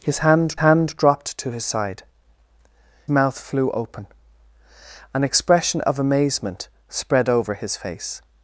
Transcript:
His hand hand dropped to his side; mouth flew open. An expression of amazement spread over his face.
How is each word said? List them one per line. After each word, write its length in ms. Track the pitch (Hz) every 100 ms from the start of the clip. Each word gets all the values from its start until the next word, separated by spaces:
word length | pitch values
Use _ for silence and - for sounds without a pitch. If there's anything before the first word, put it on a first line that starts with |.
His 160 | - 143
hand 380 | 156 160 165 -
hand 380 | 156 160 160 -
dropped 420 | 143 143 - -
to 120 | 131
his 140 | 117 -
side; 380 | 110 101 92 - _ _ _ _ _ _ _ _ _ -
mouth 280 | 143 135 -
flew 320 | - 135 131
open. 360 | - 113 - 104 - _ _ _ _ _ - - - -
An 120 | 135
expression 560 | 139 - - 175 - 165
of 180 | - 139
amazement 720 | 139 139 143 - 104 90 - _ _
spread 400 | - - 131 123
over 240 | 120 104
his 220 | 101 107
face. 480 | - 98 85 - - _ _